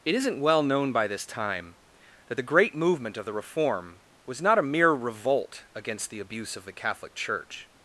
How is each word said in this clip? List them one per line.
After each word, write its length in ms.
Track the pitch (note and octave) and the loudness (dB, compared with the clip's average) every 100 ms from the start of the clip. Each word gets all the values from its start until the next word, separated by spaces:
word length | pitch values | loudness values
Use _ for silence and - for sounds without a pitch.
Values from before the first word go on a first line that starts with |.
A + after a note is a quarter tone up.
It 120 | D#3 | 0
isn't 240 | A3 C4+ C3 | 0 0 0
well 240 | D3+ D#3+ | 4 4
known 280 | C#3+ C#3 C#3 | 4 2 2
by 140 | A#2 G#2 | 2 0
this 200 | G2+ - | -4 -8
time 500 | - G#2 F#2 E2+ F2 _ _ - - _ | -6 -4 -4 -8 -20 _ _ -20 -20 _
that 120 | B2 | -6
the 40 | |
great 320 | B2 D#3 A3 | 4 6 6
movement 440 | D3+ E3+ E3 A#2 G#2+ | 2 2 2 -2 -6
of 80 | |
the 100 | G#2 | -6
reform 720 | G#2 - D#3+ D3 G2 F2 F2+ _ _ - | -6 -4 0 0 0 -6 -18 _ _ -12
was 160 | B2+ | -2
not 160 | F#3 A3 | 2 2
a 40 | |
mere 300 | C#3 D#3 E3+ | 2 4 4
revolt 720 | C#3+ A#2+ G#2+ A#2+ C3+ - - - | 4 -2 -2 0 0 0 -14 -16
against 360 | A2 G#2 G#2+ - | -10 -8 -6 -8
the 100 | G#2+ | -8
abuse 360 | G2 A2 G#2 G#2 | -8 -8 -8 -10
of 100 | F#2+ | -14
the 80 | |
Catholic 400 | - A2+ G2+ D#2 | -6 -6 -6 -10
Church. 560 | - - G2+ - - - _ | -10 -4 -4 -6 -18 -18 _